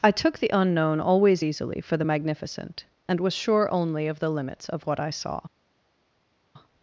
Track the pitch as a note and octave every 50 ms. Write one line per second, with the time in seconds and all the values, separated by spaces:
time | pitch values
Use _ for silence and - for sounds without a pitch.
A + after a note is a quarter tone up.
0 | - G#3+ G3 - - D#4+ D4+ - - - - G3 F#3+ F#3 F3 E3 D#3+ D#3 D#3 D#3
1 | - - F#3 F#3+ G3+ G3+ F#3+ E3 D#3+ D3+ D3+ - - - - - - - E3 D#3
2 | D#3+ D#3 D3+ D3+ D3+ D#3 D3+ - - - - - - - - - - _ _ _
3 | _ - F#3 E3+ F3+ F#3+ E3+ - - A#3 G#3+ G#3 G#3 - - F3+ E3+ E3 D#3 D3+
4 | D#3 D3+ D#3 D3+ E3 D#3+ D#3 D3+ C3+ B2+ - _ - - - D3+ - D#3 D3 -
5 | D3 D3+ C#3+ - - - D2+ - - - _ _ _ _ _ _ _ _ _ _
6 | _ _ _ _ _ _ _ _ _ _ _ - _ _ _ _